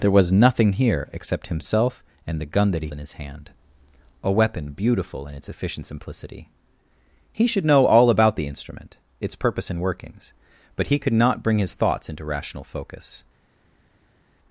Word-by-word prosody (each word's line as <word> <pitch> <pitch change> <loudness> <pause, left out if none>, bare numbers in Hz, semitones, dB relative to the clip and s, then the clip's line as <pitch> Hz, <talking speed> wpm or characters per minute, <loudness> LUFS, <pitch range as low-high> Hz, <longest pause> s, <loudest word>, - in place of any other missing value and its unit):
There 100 - +3
was 95 -3 +5
nothing 110 0 +5
here 100 - 0
except - - -5
himself 110 +9 +1 0.2
and 80 -2 -5
the - - -5
gun 100 +6 +2
that 80 -3 -3
he 80 - -6
in 75 - -10
his 75 +1 -11
hand. 70 0 -13 0.7
A 95 - 0
weapon 100 -9 0
beautiful 95 - -2
in 70 - -13
its 70 - -11
efficient - - -7
simplicity. 75 0 -10 0.8
He 225 - +2
should 225 -7 +1
know 145 -4 +6
all 120 +1 +7
about 110 -1 +5
the 75 -7 -4
instrument, 70 - -12 0.2
its - - -4
purpose - - -1
and 85 - -4
workings, 90 -1 -6 0.4
but - - -3
he 145 - +3
could 135 -3 -2
not 115 +1 +3
bring 110 -1 +2
his 95 - 0
thoughts - - -1
into 75 0 -10
rational 75 -1 -7
focus. - - -10
95 Hz, 175 wpm, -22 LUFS, 75-115 Hz, 0.8 s, all